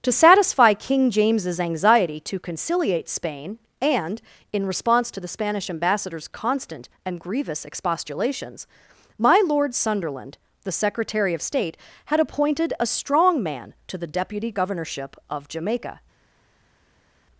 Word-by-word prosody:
To 250 - +2
satisfy 325 - +8
King 260 +4 +1
James's 210 -4 +1
anxiety 175 0 +3
to 190 +4 -6
conciliate 185 - -2
Spain, 165 +7 -6 0.2
and 220 - 0 0.3
in 205 -2 -2
response 235 +5 +1
to - - -9
the 180 - -9
Spanish 210 0 -4
Ambassador's 175 -1 -2
constant 220 - -5 0.2
and 180 -2 -5
grievous 175 - -5
expostulations, 170 - -4 0.5
my 405 +3 +6
Lord 290 -5 0
Sunderland, 160 - -3 0.2
the 190 - -5
Secretary 210 -1 -1
of 160 - -7
State, 210 - -2 0.3
had 310 +1 +1
appointed 300 +1 0
a 235 - +1
strong 305 - +3
man 145 -8 -7
to 185 - -8
the 170 -1 -7
deputy 205 +7 -4
governorship 175 -8 -5
of 145 -1 -7
Jamaica. 200 +11 -5
205 Hz, 130 wpm, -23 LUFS, 170-245 Hz, 0.5 s, satisfy